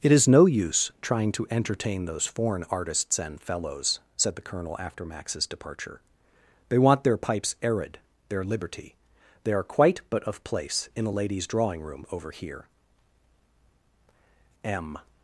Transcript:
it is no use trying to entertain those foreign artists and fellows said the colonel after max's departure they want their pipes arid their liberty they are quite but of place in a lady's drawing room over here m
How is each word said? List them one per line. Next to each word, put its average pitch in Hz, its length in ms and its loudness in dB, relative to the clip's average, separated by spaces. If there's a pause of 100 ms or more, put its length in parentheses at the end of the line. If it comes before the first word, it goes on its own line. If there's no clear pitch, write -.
it 143 100 6
is 139 160 8
no 143 200 10
use 101 440 0 (100)
trying 107 320 0
to 117 180 -4
entertain 104 540 -4
those 82 200 -6
foreign 107 460 -4
artists 87 480 -2
and 78 200 -8
fellows 76 600 -6 (180)
said - 180 0
the - 60 -12
colonel 85 380 -8
after 90 260 -10
max's 78 400 -8
departure - 560 -14 (680)
they 123 100 4
want 135 240 6
their 117 140 4
pipes - 440 -4
arid 107 380 -4 (300)
their 98 140 -4
liberty - 520 -8 (480)
they 110 100 0
are 98 100 2
quite - 460 4
but 110 140 -2
of - 200 -8
place - 520 -6
in 113 100 -2
a 107 60 -2
lady's 101 360 -4
drawing 104 360 -2
room 73 300 -12
over 80 180 -10
here 73 380 -14 (2000)
m 85 340 -4 (260)